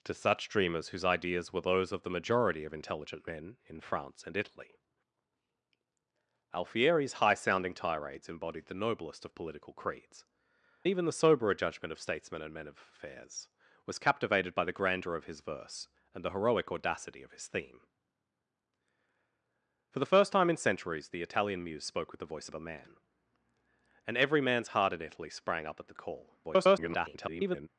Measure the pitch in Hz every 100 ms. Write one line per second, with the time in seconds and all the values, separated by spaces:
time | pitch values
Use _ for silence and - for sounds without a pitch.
0 | - 85 107 104 - 107 90 82 78 92
1 | 90 90 87 87 85 90 90 92 92 92
2 | 87 90 - 120 107 80 76 76 - 78
3 | 73 78 - 80 82 120 _ 80 - 87
4 | 69 - - 90 104 - - _ _ _
5 | _ _ _ _ _ _ _ _ _ _
6 | _ _ _ _ _ 87 90 113 135 165
7 | 135 - 107 98 - 95 90 85 87 78
8 | 71 71 - 82 85 80 - 95 113 104
9 | 80 - 85 - 82 73 - - - -
10 | _ - _ _ _ _ _ _ 180 190
11 | 170 - 160 147 110 90 87 - 82 78
12 | - 80 - 82 78 78 73 71 - _
13 | 78 64 62 - - _ _ _ - -
14 | 147 - 104 101 90 90 87 87 98 92
15 | 87 82 80 78 - 71 - - - _
16 | _ 98 87 95 110 104 - 85 87 80
17 | - 69 65 - - 98 67 64 _ _
18 | _ _ _ _ _ _ _ _ _ _
19 | _ _ _ _ _ _ _ _ _ 131
20 | 135 190 202 202 175 160 123 95 90 80
21 | - 87 85 110 104 92 87 78 - 90
22 | 82 - 78 78 - 78 82 76 62 _
23 | _ _ _ _ _ _ _ _ _ _
24 | - 120 139 151 131 120 110 110 98 87
25 | 80 - 76 - - 82 78 - - -
26 | - 69 - _ - 185 185 196 165 170
27 | - - 165 165 196 180 151